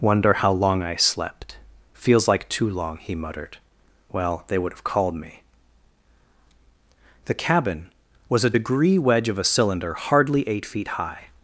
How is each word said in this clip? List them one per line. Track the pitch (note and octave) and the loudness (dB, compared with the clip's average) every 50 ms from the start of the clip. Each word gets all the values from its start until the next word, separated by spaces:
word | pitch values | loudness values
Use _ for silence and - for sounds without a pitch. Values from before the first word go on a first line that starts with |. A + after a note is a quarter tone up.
"Wonder | A#2+ G#2+ G#2 G#2 G2 G#2+ G2+ | 4 4 4 6 4 4 4
how | - - G2 | 4 2 2
long | F#2+ F#2 G2 F#2+ F#2+ F#2+ | 2 4 2 2 2 0
I | F2 E2+ E2+ | -2 -4 -2
slept... | - - - - - E2 - - _ - - - - - - - - - _ _ | 0 0 0 0 -2 -8 -8 -8 _ -18 -18 -18 -20 -20 -20 -20 -20 -20 _ _
feels | - - B2 A#2+ A2+ G#2+ | -4 2 4 4 4 6
like | - G2+ F#2+ - - | 4 2 0 0 -6
too | - - A#2 | -4 -2 -2
long," | G#2+ F#2+ F2+ E2+ D#2+ D#2+ | -2 -2 -6 -8 -8 -10
he | D#2 - - F#2 | -12 -10 -8 -8
muttered. | E2 D#2 D#2 D2+ D2+ D2 - - - _ _ _ _ _ _ _ _ _ _ | -8 -8 -8 -10 -12 -12 -14 -18 -20 _ _ _ _ _ _ _ _ _ _
"Well, | - F#2+ F2+ F2 E2+ E2 - | -6 -4 -2 -2 -4 -6 -6
they | - G2+ | -4 -2
would | F#2+ F2+ F2+ - | -2 -2 -4 -8
have | - _ | -8 _
called | - - G#2 F#2+ F2+ E2 | -2 0 0 0 0 -4
me." | E2 D#2 D#2+ - - _ _ _ _ _ _ _ _ _ _ _ _ _ _ _ _ _ _ _ _ _ _ _ _ _ _ _ _ _ _ _ _ _ _ _ _ _ | -6 -12 -14 -20 -20 _ _ _ _ _ _ _ _ _ _ _ _ _ _ _ _ _ _ _ _ _ _ _ _ _ _ _ _ _ _ _ _ _ _ _ _ _
The | - A#2+ | -6 -6
"cabin" | - - - E3 F3 C3+ G2+ E2+ D#2 E2+ - _ _ _ _ _ _ _ _ | -4 0 2 2 2 2 0 -6 -6 -10 -16 _ _ _ _ _ _ _ _
was | B2 A#2 A2+ | 0 2 2
a | A#2+ G#2+ | 2 2
degree | A#2 A2+ B2 B2+ C#3 D#3 F#3 F#3+ F#3 | 0 0 0 0 2 4 4 4 4
wedge | C#3+ B2+ A#2 A#2 A2+ | 4 4 2 2 2
of | A#2 G2 G2 | 0 -2 -2
a | F#2 | -2
cylinder | - - - A2+ G2+ F#2 F2 F2 E2+ D#2+ | 0 2 2 2 2 0 -4 -4 -6 -8
hardly | - - - C#3 C#3+ C#3+ C3+ C#3+ C#3+ - - | -8 -2 2 2 2 4 2 0 -2 0 -2
eight | G#2+ G#2 G2 | -4 -4 -6
feet | - - G#2+ F#2+ - - - | -6 -8 -8 -6 -6 -6 -6
high. | F2 F2 F2 - - - - _ | -8 -8 -10 -14 -20 -20 -20 _